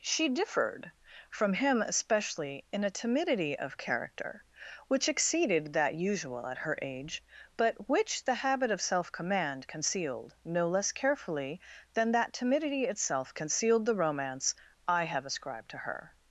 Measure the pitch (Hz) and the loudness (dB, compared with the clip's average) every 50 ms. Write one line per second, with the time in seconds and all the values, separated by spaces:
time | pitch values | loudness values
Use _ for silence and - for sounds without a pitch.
0 | - - - - 320 302 247 294 415 - - - 117 107 95 98 - 170 - _ | 0 -2 0 2 2 2 2 0 0 0 2 0 0 0 -2 -8 -14 -16 -16 _
1 | - - - - - _ - - 220 196 190 185 262 277 262 226 202 - - - | -20 -20 -20 -20 -18 _ -2 0 2 2 4 4 4 4 4 4 2 0 -2 -2
2 | - - 220 214 208 - - - 151 139 139 139 _ _ - 202 208 202 190 - | 2 2 2 2 2 -2 -4 -4 -6 -6 -6 -10 _ _ -2 0 0 0 -2 -2
3 | - 233 240 285 349 359 269 196 165 147 135 - - 139 - - - - 127 117 | 0 2 2 2 2 2 2 2 2 -2 -2 -4 -4 -6 -6 -8 -4 -2 -2 -2
4 | - - _ - - - - 214 - _ _ - - - - - - _ 269 262 | -2 -6 _ -8 -8 -8 -10 -12 -20 _ _ -18 -16 -16 -16 -18 -2 _ 0 2
5 | - 311 302 - - - - 330 349 226 185 156 151 151 147 165 147 131 - 160 | 2 0 0 2 0 2 2 2 2 4 4 2 2 2 0 2 2 2 0 0
6 | 180 202 208 180 160 135 123 120 - 127 127 - - 156 - - - 135 131 127 | 0 0 0 0 -2 -6 -6 -6 -6 -6 -6 -4 -2 -2 -2 -2 -2 -6 -6 -8
7 | 139 - - - _ _ - - - - _ - 226 262 - - 208 - 277 392 | -8 -8 -10 -10 _ _ -20 -20 -20 -16 _ 2 2 2 2 -2 -2 0 2 2
8 | 440 - - - - - 247 214 - 269 269 262 262 226 208 180 - - 196 180 | 2 0 -2 -2 0 0 0 2 2 0 2 2 2 0 0 0 0 0 0 0
9 | 170 - - - 165 180 202 190 165 143 139 135 131 - - 156 151 - - 196 | 0 -2 -6 -6 -2 0 2 2 2 0 -4 -6 -10 -10 -8 -4 -2 -2 0 0
10 | 170 143 123 110 113 - - _ _ 165 170 175 170 170 175 196 202 - - - | -2 -2 -4 -6 -8 -12 -18 _ _ 0 2 2 2 4 2 2 0 0 -4 2
11 | - 269 294 - - - 160 143 139 135 160 - - - - - - _ _ 226 | 2 2 2 2 -2 -4 -2 -2 -2 -4 -6 -10 -12 -20 -20 -20 -20 _ _ 2
12 | 226 226 226 233 - - - - 247 247 262 302 320 285 277 269 254 180 208 - | 2 4 4 4 2 2 -2 -2 2 2 2 2 2 0 0 0 0 0 0 -2
13 | - - - - 165 - - - - 151 - - 226 226 226 226 214 240 226 196 | -2 0 0 0 -2 -4 -6 -6 -4 -2 0 2 4 4 4 4 4 2 2 4
14 | 165 156 147 143 139 135 131 135 - - - - - - - _ _ - 175 175 | 2 2 2 0 -2 -4 -4 -2 -2 -2 -4 -4 -14 -20 -20 _ _ 2 2 2
15 | 170 160 156 135 135 139 - - - 139 123 113 110 - - 139 135 131 - - | 2 0 -2 -4 -2 -4 -8 -6 -6 -8 -8 -8 -10 -12 -12 -8 -6 -6 -6 -8
16 | - 160 - - _ _ | -10 -16 -20 -20 _ _